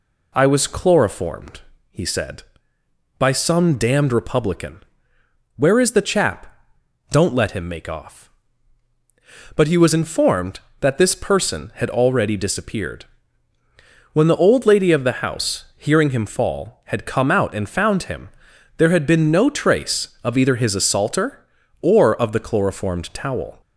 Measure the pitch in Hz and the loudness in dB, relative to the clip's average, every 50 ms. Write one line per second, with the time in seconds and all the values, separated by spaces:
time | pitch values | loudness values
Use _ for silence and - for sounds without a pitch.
0 | _ _ _ _ _ _ _ 131 135 139 139 139 - - - - - 185 180 160 | _ _ _ _ _ _ _ 2 2 4 4 2 0 -4 -6 -2 2 4 4 4
1 | 117 95 - - 95 82 73 - - - - - - - - _ _ _ _ - | 4 2 0 -4 -6 -6 -6 -10 -14 -18 -20 -20 -20 -20 -20 _ _ _ _ -8
2 | 92 - - 92 78 67 - - - _ _ _ _ _ _ _ _ _ _ _ | -8 -6 -4 -6 -6 -8 -12 -18 -20 _ _ _ _ _ _ _ _ _ _ _
3 | _ _ _ _ 131 131 135 - - - 170 175 180 170 151 107 117 117 135 143 | _ _ _ _ 0 0 0 0 0 0 2 2 2 2 2 0 0 0 2 2
4 | 147 139 120 113 - - - 127 113 98 85 - - 69 69 - _ _ _ _ | 2 2 0 -2 -2 -2 -4 -2 -2 -2 -6 -6 -10 -14 -14 -18 _ _ _ _
5 | _ _ _ _ _ _ _ _ _ _ _ - 131 165 208 247 254 226 - 208 | _ _ _ _ _ _ _ _ _ _ _ 0 2 2 4 2 2 2 0 0
6 | 202 - - 208 175 110 85 - - - _ _ _ _ _ _ _ _ _ _ | 0 0 -2 0 -2 -2 -4 -6 -20 -20 _ _ _ _ _ _ _ _ _ _
7 | _ _ - 143 170 165 120 127 110 98 - 101 85 87 85 82 - - 80 78 | _ _ 2 2 2 2 0 -2 -2 -2 -4 -8 -8 -8 -10 -10 -10 -10 -12 -12
8 | 71 - - - - _ _ _ _ _ _ _ _ _ _ _ _ _ _ _ | -12 -18 -20 -20 -20 _ _ _ _ _ _ _ _ _ _ _ _ _ _ _
9 | _ _ _ _ _ _ - - - - - - 156 147 175 175 170 156 160 160 | _ _ _ _ _ _ -20 -20 -20 -8 0 0 2 2 4 4 4 4 4 0
10 | 160 - - - 294 285 113 90 - 90 - - _ _ _ _ - 139 131 - | -2 -2 0 2 2 2 2 0 -2 -6 -10 -14 _ _ _ _ -2 -2 2 2
11 | 185 185 - - - - 202 190 - - 95 78 - 110 - - 123 - - 117 | 2 2 2 -6 -2 0 0 0 0 -2 -6 -8 -12 -14 -8 -8 -6 -4 0 2
12 | 123 127 131 127 107 104 107 98 101 92 - - - - - 113 92 65 57 - | 2 2 2 0 -2 -2 -2 -4 -4 -6 -6 -8 -8 -8 -8 -6 -6 -8 -10 -14
13 | - _ _ _ _ _ _ _ _ _ _ _ _ _ _ _ _ _ _ _ | -18 _ _ _ _ _ _ _ _ _ _ _ _ _ _ _ _ _ _ _
14 | _ _ _ 151 156 165 156 139 165 196 247 269 - 214 208 208 190 180 160 143 | _ _ _ 2 4 4 4 4 6 4 4 4 4 4 4 4 4 2 2 2
15 | 127 127 117 - - 95 - - - - - - - - _ _ - 143 147 160 | 2 -2 -4 -2 -6 -8 -6 -6 -6 -6 -8 -8 -12 -20 _ _ -2 2 2 2
16 | 156 143 127 117 107 - - - 120 92 69 71 71 117 _ _ _ - - 107 | 2 2 0 -2 -4 -4 -4 -4 -2 -2 -4 -6 -10 -14 _ _ _ -8 -8 -8
17 | - - - 135 131 139 175 202 131 82 - 107 104 - - 185 196 220 202 180 | -8 -4 -2 -2 0 2 0 0 0 -2 -4 -8 -8 -6 -4 -2 0 0 0 -2
18 | - - 80 64 64 - - - _ _ _ _ _ _ _ - 160 165 180 175 | -4 -8 -12 -12 -14 -20 -20 -20 _ _ _ _ _ _ _ 0 2 2 2 2
19 | 143 131 165 160 160 156 156 175 240 294 285 - - 196 123 78 71 - - - | 2 2 2 2 2 2 2 2 2 0 -2 0 0 0 0 0 -2 -6 -6 -8
20 | - - _ _ - 123 117 131 131 135 127 113 127 110 95 95 - - - 101 | -8 -12 _ _ -6 -2 0 2 2 2 2 0 -2 -2 -2 -2 -2 -2 0 -2
21 | 101 113 - 185 196 277 - _ _ _ _ _ _ _ _ _ - 160 214 220 | -2 -2 -2 -4 -4 -4 -8 _ _ _ _ _ _ _ _ _ 0 2 4 6
22 | 160 113 - - 120 107 107 110 - - - 104 98 98 - - - 95 90 87 | 6 4 4 0 -2 -2 -2 -6 -4 -2 -2 0 0 -2 -2 -4 -6 -4 -4 -6
23 | 82 - _ - - 139 131 104 69 53 - _ _ _ _ | -8 -10 _ -10 -8 -6 -6 -6 -8 -10 -14 _ _ _ _